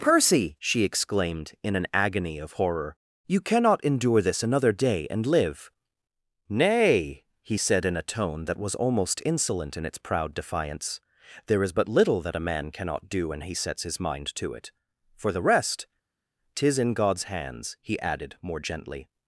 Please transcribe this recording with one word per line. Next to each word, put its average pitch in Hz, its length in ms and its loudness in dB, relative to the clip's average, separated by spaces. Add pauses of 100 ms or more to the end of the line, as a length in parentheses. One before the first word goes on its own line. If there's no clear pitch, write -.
"Percy," 185 560 4
she - 260 0
exclaimed 85 760 0
in 101 140 0
an 92 180 2
agony 92 460 0
of 78 140 -10
horror, 82 420 0 (320)
"you 190 120 2
cannot 226 460 2
endure 123 340 4
this 90 220 2
another 123 300 4
day 101 400 0
and 110 160 -2
live!" 127 420 0 (800)
"Nay!" 131 760 2 (180)
he 110 120 -2
said 98 300 2
in 87 140 0
a 80 40 -4
tone 80 440 -4
that 87 120 -4
was 101 180 -6
almost 117 500 0
insolent 104 500 -2
in 80 80 -4
its - 140 -6
proud 80 360 -2
defiance, 78 680 -6 (460)
"there 101 140 4
is 92 120 0
but 101 160 2
little 135 320 4
that 82 120 -6
a 82 60 -4
man 78 320 -4
cannot - 380 -6
do 90 180 -2
when 76 140 -6
he 87 120 -10
sets - 280 -6
his - 180 -8
mind 71 360 -6
to 71 180 -6
it. - 180 -16 (460)
For 101 160 -2
the 90 80 -2
rest, 185 440 0 (680)
'tis 139 240 2
in 120 160 2
God's 98 300 0
hands!" 67 560 -8
he - 180 -4
added 73 420 -6
more 82 200 -6
gently. 76 480 -10 (200)